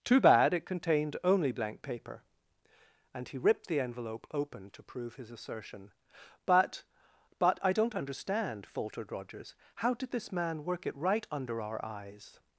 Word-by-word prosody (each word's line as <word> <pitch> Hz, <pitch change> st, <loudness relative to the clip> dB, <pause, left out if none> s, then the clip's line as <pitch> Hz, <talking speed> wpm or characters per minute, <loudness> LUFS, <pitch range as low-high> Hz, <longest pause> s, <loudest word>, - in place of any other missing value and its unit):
Too 255 Hz, +2 st, +7 dB
bad 200 Hz, -, +9 dB
it 175 Hz, -, 0 dB
contained 160 Hz, -5 st, 0 dB
only 180 Hz, -7 st, +4 dB
blank 110 Hz, -3 st, -5 dB
paper" 120 Hz, -4 st, -8 dB, 0.9 s
and 125 Hz, 0 st, -7 dB
he 135 Hz, -, -8 dB
ripped 215 Hz, -, +3 dB
the 160 Hz, -5 st, +1 dB
envelope 120 Hz, -3 st, -5 dB
open 145 Hz, -10 st, -5 dB
to -, -, -17 dB
prove 120 Hz, -2 st, -9 dB
his 125 Hz, -4 st, -13 dB
assertion. 105 Hz, -3 st, -10 dB, 0.5 s
"But 185 Hz, 0 st, +5 dB, 0.6 s
but -, -, +4 dB
I 190 Hz, -, +5 dB
don't 220 Hz, +2 st, +2 dB
understand," 140 Hz, -, -3 dB
faltered -, -, -7 dB
Rogers. -, -, -9 dB, 0.2 s
"How 240 Hz, +3 st, +2 dB
did 250 Hz, +1 st, -7 dB
this 240 Hz, -5 st, -4 dB
man 165 Hz, -4 st, -2 dB
work 180 Hz, 0 st, -3 dB
it -, -, -3 dB
right 190 Hz, +9 st, +1 dB
under 125 Hz, -6 st, -4 dB
our 110 Hz, +1 st, -5 dB
eyes?" 105 Hz, -1 st, -11 dB
145 Hz, 160 wpm, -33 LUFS, 115-185 Hz, 0.9 s, bad